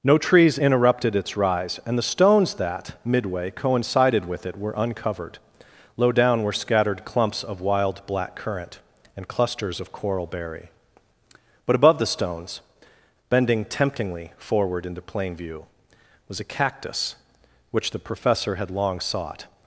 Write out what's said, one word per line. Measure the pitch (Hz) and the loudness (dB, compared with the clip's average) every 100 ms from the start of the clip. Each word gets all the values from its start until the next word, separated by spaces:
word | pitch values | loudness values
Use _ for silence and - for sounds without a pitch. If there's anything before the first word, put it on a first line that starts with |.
No | 135 151 | 6 4
trees | - 180 165 | 6 6 6
interrupted | 139 139 127 123 123 117 101 | 4 2 6 4 4 0 0
its | - | -2
rise, | 104 98 90 92 - | 0 2 0 -4 -8
and | - 120 | -4 -4
the | |
stones | - - 190 214 185 | -4 4 6 6 2
that, | - 87 90 - - | -2 -4 -4 -10 -10
midway, | 117 123 104 92 90 | 0 0 0 -4 -4
coincided | - 135 127 117 131 131 113 87 | -2 0 0 2 4 4 4 -2
with | 87 92 | -6 -6
it | 95 | -6
were | 104 107 | -6 -2
uncovered. | 117 113 110 98 85 - _ _ - - - - | -4 -2 -6 -6 -10 -14 _ _ -20 -20 -18 0
Low | 123 | 2
down | 120 123 117 | 4 4 4
were | 104 | 0
scattered | - - 113 104 95 | -2 2 2 2 -2
clumps | - 123 110 - | -4 0 0 -2
of | - 95 | -10 -4
wild | 95 101 98 92 - | 0 0 0 -2 -6
black | 95 92 - | -4 -4 -8
currant | - 98 85 - _ _ _ - | -8 -8 -10 -16 _ _ _ -14
and | 92 | -8
clusters | - 120 - 101 85 | -2 0 0 -6 -6
of | 90 | -10
coral | - 104 95 85 | -6 -4 -4 -4
berry. | 90 85 80 82 _ _ _ _ _ _ - _ _ - | -8 -8 -10 -16 _ _ _ _ _ _ -20 _ _ 0
But | |
above | 123 147 151 | 6 6 6
the | 110 | -2
stones, | - 92 85 85 - _ _ - _ _ _ _ | -2 -4 -6 -10 -16 _ _ -20 _ _ _ _
bending | 127 120 113 104 | 2 4 0 -2
temptingly | - 139 - 101 85 82 - | -2 -2 -2 -6 -6 -12 -18
forward | - 107 98 90 90 | -2 0 0 -2 -6
into | 87 | -10
plain | - 107 95 85 | -8 -6 -6 -6
view, | 82 80 - _ _ _ _ _ _ | -10 -12 -16 _ _ _ _ _ _
was | 101 | -10
a | |
cactus | 104 - 135 - - - - - _ _ _ _ _ | -10 -2 -2 -2 -10 -6 -8 -10 _ _ _ _ _
which | 113 - | -4 -4
the | 101 | -8
professor | - 117 127 113 - 95 | -8 -2 0 0 -2 -4
had | 92 | -4
long | 95 101 90 | -2 -2 -2
sought. | - 98 80 - - _ | -6 -6 -8 -12 -18 _